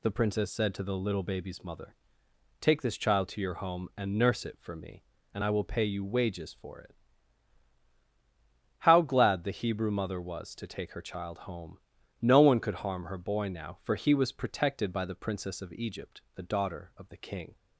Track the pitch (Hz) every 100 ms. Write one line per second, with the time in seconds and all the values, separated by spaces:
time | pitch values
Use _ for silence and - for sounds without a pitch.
0 | 110 - 110 110 101 - 107 - 98 95
1 | 98 98 92 95 92 90 90 82 - _
2 | _ _ _ _ _ _ - 151 120 -
3 | - 101 95 - 92 87 95 90 90 -
4 | 98 101 123 117 - - - 82 - -
5 | _ _ _ 98 104 104 98 117 107 101
6 | 98 120 120 95 78 - 73 - - _
7 | _ _ _ _ _ _ _ _ _ _
8 | _ _ _ _ _ _ _ _ - 170
9 | 151 131 113 92 92 92 117 107 107 101
10 | 92 90 87 82 80 - - - 87 90
11 | - 87 87 85 - 87 82 - _ _
12 | _ _ 117 135 151 120 110 90 101 90
13 | 85 92 87 104 101 87 78 90 - 104
14 | - 143 131 - 117 - 143 - 98 92
15 | 92 90 - 104 98 - 90 - 113 92
16 | - - _ - 90 104 98 82 87 -
17 | 95 - - 95 82 - _